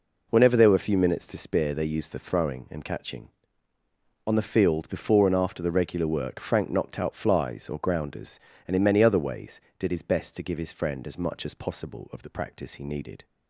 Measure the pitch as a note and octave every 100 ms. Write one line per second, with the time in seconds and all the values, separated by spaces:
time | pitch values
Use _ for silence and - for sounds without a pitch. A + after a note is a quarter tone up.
0 | _ _ _ A2+ B2 A#2 A2 F#2+ - G2
1 | F2+ E2+ - E2 - F2 D2+ C#2+ D#2 D#2
2 | - C#2+ - F2+ D#2 B1+ A#1+ D2+ - F2
3 | - A#1 A1 _ _ _ _ _ _ _
4 | _ _ - A2 - A2+ F#2 D#2+ - F#2+
5 | - G#2+ G2 F#2 F#2 - F2 F2 F2 F2
6 | D#2+ D#2 C2 - - A2 F#2+ F#2 - -
7 | F#2 - A2 F2+ C2 A1+ - C#2+ F2+ E2+
8 | D2 A1 A1 - _ - - F#2 G2+ G2+
9 | A2+ G2 C#2 A1+ G1+ - _ _ F2+ E2+
10 | - F2 - - E2+ D#2+ D#2+ - D#2+ C2+
11 | C2 D#2 F2 - D2+ - - - D2+ A#1
12 | - - - - C#2+ - C2 - C#2+ D2
13 | - - - _